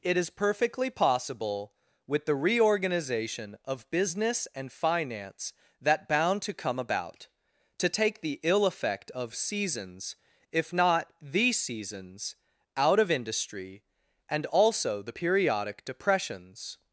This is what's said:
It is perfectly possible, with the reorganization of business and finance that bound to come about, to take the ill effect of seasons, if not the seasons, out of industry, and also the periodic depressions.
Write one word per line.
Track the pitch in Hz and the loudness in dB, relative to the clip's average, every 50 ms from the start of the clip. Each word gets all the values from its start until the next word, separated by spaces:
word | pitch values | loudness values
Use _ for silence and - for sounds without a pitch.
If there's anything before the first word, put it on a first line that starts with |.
It | - 180 180 | 0 2 0
is | 180 175 - | 0 0 -2
perfectly | _ - 208 202 208 - 233 233 - 262 254 262 | _ -2 0 0 2 2 0 -2 0 -2 -4 -4
possible, | - - 185 143 127 123 - - 131 104 110 107 101 101 101 - _ _ _ _ _ _ _ | 0 2 4 4 4 2 -2 -6 -6 -4 -2 -2 -2 -4 -6 -10 _ _ _ _ _ _ _
with | - 139 147 - | -2 -2 0 2
the | - 147 | 0 0
reorganization | 135 143 214 233 240 220 214 208 202 185 185 180 175 151 131 123 110 113 113 - - 110 104 104 - _ | 2 2 2 4 6 6 4 4 2 0 0 0 -2 -2 -2 -2 -2 -2 -4 -6 -8 -10 -12 -12 -12 _
of | 135 135 127 - _ | -8 -8 -8 -6 _
business | - 170 202 180 165 202 214 226 240 - - - _ | 0 0 0 0 0 -2 -2 0 0 -2 -4 -6 _
and | 135 135 131 | -10 -10 -10
finance | - - - 160 170 170 160 131 117 104 98 98 - - - - _ _ _ _ _ _ | -6 0 0 2 2 0 -2 -4 -6 -8 -8 -12 -12 -12 -12 -12 _ _ _ _ _ _
that | 123 147 151 151 - - | 2 2 2 2 2 0
bound | 151 147 160 175 196 208 | 2 2 4 2 2 0
to | - - 190 | -2 -6 -8
come | - - 147 123 | -2 -2 -2 -2
about, | 127 123 107 110 92 87 82 - _ - _ _ _ _ _ _ _ _ _ _ | -2 -2 0 -2 -2 -2 -6 -12 _ -20 _ _ _ _ _ _ _ _ _ _
to | - 185 | -2 0
take | 175 - - 220 214 208 - | 0 2 2 2 0 0 -2
the | - 156 139 - - | -6 -6 -6 -2 2
ill | 160 185 208 202 | 2 4 4 4
effect | 190 - - - 113 101 98 - - | 2 0 0 -2 -2 -2 -2 -6 -10
of | - 127 123 113 - | -6 -6 -6 -6 -6
seasons, | - - - 208 208 202 185 135 113 95 92 90 95 - - - _ _ _ _ _ _ _ | -8 -8 -6 -4 -4 -4 -4 -4 -6 -8 -10 -12 -12 -12 -12 -14 _ _ _ _ _ _ _
if | - 160 156 - - | -2 -2 -2 0 2
not | 180 180 180 170 165 147 _ _ _ | 2 4 4 4 2 0 _ _ _
the | 151 143 135 202 233 254 226 | -16 -4 0 2 2 2 2
seasons, | - - - 120 110 101 - 104 98 92 92 95 101 - - - _ _ _ _ _ _ _ _ | 0 -4 -4 -6 -8 -8 -8 -10 -10 -12 -14 -14 -12 -12 -12 -12 _ _ _ _ _ _ _ _
out | 139 139 156 190 208 | 2 4 4 6 6
of | 220 175 | 4 4
industry, | 165 131 117 110 107 - - - - 98 95 95 95 101 _ _ _ _ _ _ _ _ _ | 2 0 0 -4 -4 -4 -6 -6 -8 -10 -10 -10 -12 -18 _ _ _ _ _ _ _ _ _
and | - 151 151 147 | -4 -4 -4 -2
also | - - 175 214 226 220 - - 120 104 104 | 2 4 4 4 4 4 0 -2 -2 -2 -2
the | 101 117 | -6 -10
periodic | - - 170 170 185 196 190 147 110 104 104 104 101 - _ | -8 -4 -2 0 2 2 2 2 2 0 -2 -6 -8 -10 _
depressions. | - 131 _ - 202 196 185 - - 107 92 90 92 101 - - - - _ _ _ | -12 -12 _ 2 2 2 2 0 -6 -10 -10 -12 -18 -18 -14 -14 -14 -14 _ _ _